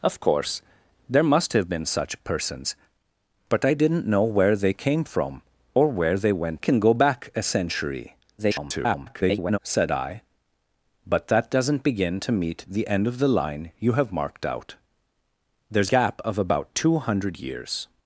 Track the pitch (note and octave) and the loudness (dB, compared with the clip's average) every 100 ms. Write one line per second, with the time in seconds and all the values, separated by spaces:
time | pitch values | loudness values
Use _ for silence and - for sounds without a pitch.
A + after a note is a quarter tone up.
0 | - - F#2 D2 - - _ _ _ _ | -2 0 2 2 -2 -10 _ _ _ _
1 | - C3 D#3+ D3+ - A2+ F2 E2 D#2 - | 0 2 4 2 2 0 0 -4 -2 -4
2 | D2 - - D#2+ - C2+ C2+ - _ _ | -4 -8 -6 -4 -4 -6 -10 -10 _ _
3 | _ _ _ _ _ A2 C3+ C#3+ D#3 E3 | _ _ _ _ _ 2 2 2 2 2
4 | G#2 G2+ A2+ G2+ F#2+ G#2 G2 G2 C#3 D3+ | 2 2 2 4 4 4 0 0 -2 -2
5 | D#3 - C2+ C2+ _ _ _ B2 D3+ G#2 | -2 -4 -4 -8 _ _ _ 2 2 2
6 | E2 F#2+ G#2 F#2 E2 D#2+ - B2 G#2+ A#2 | 0 2 0 0 -4 -4 0 4 4 4
7 | C#3+ B2+ - - - G2+ E2+ - D2+ C2+ | 2 0 -8 -6 -2 -2 -2 -4 -4 -6
8 | A#1 _ _ - G#2 G2+ D2 - A#2 E2+ | -10 _ _ -4 -2 -2 -4 -4 -2 -4
9 | C2+ - F#2+ G#2 F2 G#2 - - D#2+ C#2 | -6 -2 0 0 0 -2 0 0 0 0
10 | C2 G#2 _ _ _ _ _ _ _ _ | -4 -10 _ _ _ _ _ _ _ _
11 | - F2 - A2 - C3 B2+ C#3+ D3 A2 | -2 -2 2 0 2 0 0 0 0 0
12 | F2+ F#2+ - A2 E2 E2 - G2 - G2+ | -2 -2 0 0 0 -4 -6 -6 -2 0
13 | G#2+ B2 C#3 G#2 D2+ D2 E2+ _ A2+ A#2+ | 0 0 2 2 0 -6 -12 _ 0 2
14 | A#2+ F2 C#2+ - C#2+ B1 - - _ _ | 0 -2 -4 -4 -6 -6 -10 -20 _ _
15 | _ _ _ _ _ _ _ G#2 G2+ B2+ | _ _ _ _ _ _ _ 0 4 2
16 | A2 - A2+ G2+ F2+ D2+ - - D#3+ D#3+ | 2 -2 -6 -4 -2 -2 -2 -2 0 0
17 | B2 G2+ G2 E2+ C2 B1+ - - - _ | 0 -2 -2 -6 -10 -10 -10 -10 -12 _